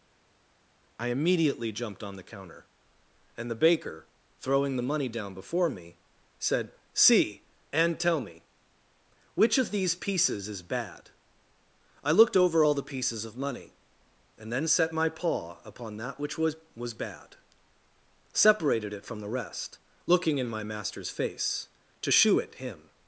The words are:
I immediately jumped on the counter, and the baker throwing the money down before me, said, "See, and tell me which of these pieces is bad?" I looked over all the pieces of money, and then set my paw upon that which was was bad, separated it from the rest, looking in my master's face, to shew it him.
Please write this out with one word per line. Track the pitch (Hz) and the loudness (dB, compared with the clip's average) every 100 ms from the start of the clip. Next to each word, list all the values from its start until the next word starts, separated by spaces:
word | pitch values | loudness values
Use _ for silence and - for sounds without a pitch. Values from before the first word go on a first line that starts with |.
| _ _ _ _ _ _ _ _ _ - | _ _ _ _ _ _ _ _ _ -6
I | 120 | -2
immediately | 123 165 180 156 123 113 | 0 2 4 2 2 -4
jumped | 107 113 98 | -4 -6 -6
on | 101 | -10
the | 98 | -10
counter, | - 107 92 76 _ _ _ _ _ _ _ | -12 -12 -12 -16 _ _ _ _ _ _ _
and | - 120 | -10 -6
the | |
baker | 113 160 170 101 80 - _ _ _ | 4 4 4 -2 -12 -18 _ _ _
throwing | 131 139 139 127 | 0 2 2 -2
the | |
money | 123 151 131 | -2 -2 -2
down | 113 101 | -4 -6
before | 92 - 175 170 | -8 -4 0 0
me, | 101 85 - _ _ _ _ | -2 -12 -20 _ _ _ _
said, | - 127 113 - _ | -2 -2 -2 -12 _
"See, | - - 226 117 98 _ _ _ | 4 6 6 4 -4 _ _ _
and | 151 170 160 | 0 0 2
tell | 170 160 | 0 0
me | 101 82 _ _ _ _ _ _ _ _ _ | -4 -12 _ _ _ _ _ _ _ _ _
which | - 233 269 | 2 4 4
of | 196 | 0
these | 202 180 | 0 0
pieces | - - 190 - 107 98 | -2 -2 0 0 -2 -6
is | 98 | -10
bad?" | 87 123 101 80 - _ _ _ _ _ _ _ _ _ | -4 -4 -4 -12 -20 _ _ _ _ _ _ _ _ _
I | 143 | 2
looked | 175 226 185 | 6 8 8
over | 180 160 | 4 6
all | 151 | 4
the | 143 | 2
pieces | 135 135 - 113 | -2 -6 -4 -6
of | 110 110 | -8 -6
money, | 139 113 85 _ _ _ _ _ _ _ | -6 -6 -12 _ _ _ _ _ _ _
and | 110 | -6
then | 123 156 | -2 0
set | - 160 | 0 0
my | 160 160 | 0 -2
paw | 156 170 123 85 87 | -2 -2 -2 -4 -12
upon | 107 104 113 107 | -14 -10 -10 -6
that | 120 131 | -8 -6
which | 147 - | -6 0
was | 160 151 _ | -2 -2 _
was | 117 120 | -10 -8
bad, | 110 113 80 - - _ _ _ _ _ _ _ _ _ | -6 -8 -8 -18 -20 _ _ _ _ _ _ _ _ _
separated | - 214 208 156 117 104 | 2 4 4 2 0 -2
it | 101 | -8
from | - 107 | -8 -8
the | 104 | -6
rest, | 123 92 - - - _ _ - | -6 -6 -10 -12 -16 _ _ 2
looking | 175 165 143 | 2 2 0
in | 123 | -2
my | 110 | -4
master's | 107 107 101 101 90 | -6 -6 -8 -8 -10
face, | - 123 90 - - - _ _ _ | -4 -4 -2 -6 -6 -10 _ _ _
to | - | 0
shew | - 220 160 | 4 4 4
it | 92 | 0
him. | - 131 80 78 _ | -8 -10 -10 -18 _